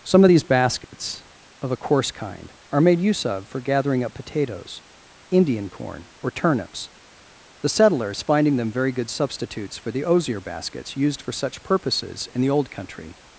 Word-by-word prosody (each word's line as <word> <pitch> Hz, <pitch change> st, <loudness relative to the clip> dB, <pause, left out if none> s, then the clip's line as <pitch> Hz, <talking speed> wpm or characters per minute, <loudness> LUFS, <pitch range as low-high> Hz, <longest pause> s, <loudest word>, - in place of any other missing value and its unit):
Some 185 Hz, +1 st, +7 dB
of 190 Hz, -, +10 dB
these 165 Hz, -4 st, +7 dB
baskets, 125 Hz, -2 st, 0 dB, 0.4 s
of -, -, -5 dB
a -, -, 0 dB
coarse -, -, +1 dB
kind, -, -, -12 dB, 0.2 s
are 145 Hz, -, +3 dB
made 175 Hz, +2 st, +6 dB
use 210 Hz, +1 st, +1 dB
of 95 Hz, 0 st, -4 dB
for 130 Hz, -, -8 dB
gathering 135 Hz, 0 st, +1 dB
up 115 Hz, -, -6 dB
potatoes, 135 Hz, -1 st, -6 dB, 0.5 s
Indian 130 Hz, -, +3 dB
corn, -, -, -13 dB, 0.2 s
or -, -, -3 dB
turnips; -, -, -1 dB, 0.7 s
the 145 Hz, -, 0 dB
settlers 135 Hz, -, +3 dB
finding 150 Hz, -2 st, +3 dB
them 115 Hz, -3 st, -2 dB
very 130 Hz, +2 st, -1 dB
good 120 Hz, -2 st, -4 dB
substitutes 115 Hz, -6 st, -5 dB
for 115 Hz, -, -8 dB
the 135 Hz, +4 st, -4 dB
osier 170 Hz, -, +2 dB
baskets 95 Hz, -, -9 dB
used 140 Hz, 0 st, 0 dB
for -, -, -8 dB
such 135 Hz, -2 st, -5 dB
purposes 135 Hz, -, -1 dB
in 125 Hz, -, -3 dB
the 130 Hz, -, +3 dB
old 140 Hz, -1 st, +1 dB
country. -, -, -13 dB
135 Hz, 175 wpm, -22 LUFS, 120-150 Hz, 0.7 s, of